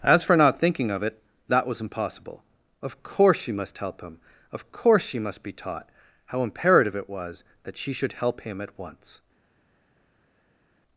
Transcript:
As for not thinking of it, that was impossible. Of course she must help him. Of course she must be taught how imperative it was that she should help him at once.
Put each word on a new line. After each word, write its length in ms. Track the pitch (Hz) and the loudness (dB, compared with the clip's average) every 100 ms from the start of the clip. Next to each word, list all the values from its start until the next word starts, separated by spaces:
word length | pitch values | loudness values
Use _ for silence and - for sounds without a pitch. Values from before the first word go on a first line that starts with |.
As 200 | - 165 | 6 4
for 120 | - | 6
not 240 | 170 147 - | 6 6 4
thinking 300 | 175 165 117 | -2 0 -4
of 140 | 98 | -2
it, 180 | 107 - _ _ - | -4 -6 _ _ 0
that 200 | 127 127 | 0 0
was 140 | 120 | -6
impossible. 640 | 110 - 98 - - - _ _ _ _ | -6 -4 -6 -6 -16 -18 _ _ _ _
Of 220 | 135 - | -12 -12
course 360 | - - 202 - | -10 6 6 6
she 140 | - | -2
must 260 | 101 95 - | -4 -6 -6
help 240 | 98 - | -8 -8
him. 180 | 87 82 _ _ _ | -16 -16 _ _ _
Of 200 | - - | -14 -14
course 320 | - 240 214 | 0 4 4
she 160 | - 120 | 2 -6
must 220 | 107 - | -6 -8
be 100 | 104 | -14
taught 360 | - 95 82 - _ _ _ - | -10 -10 -10 -12 _ _ _ -8
how 160 | 127 | -4
imperative 520 | 117 - 175 180 107 | -4 -2 4 6 4
it 140 | 101 98 | -2 -8
was 340 | 98 87 87 _ _ | -10 -10 -12 _ _
that 120 | - - | -14 -10
she 140 | - | -8
should 220 | 131 131 | -4 -6
help 280 | - 123 - | -2 -4 -4
him 200 | 110 98 | -10 -10
at 180 | 104 - | -12 -12
once. 440 | 87 - - - _ _ _ _ _ _ _ _ _ _ _ _ _ _ _ _ _ | -14 -14 -20 -20 _ _ _ _ _ _ _ _ _ _ _ _ _ _ _ _ _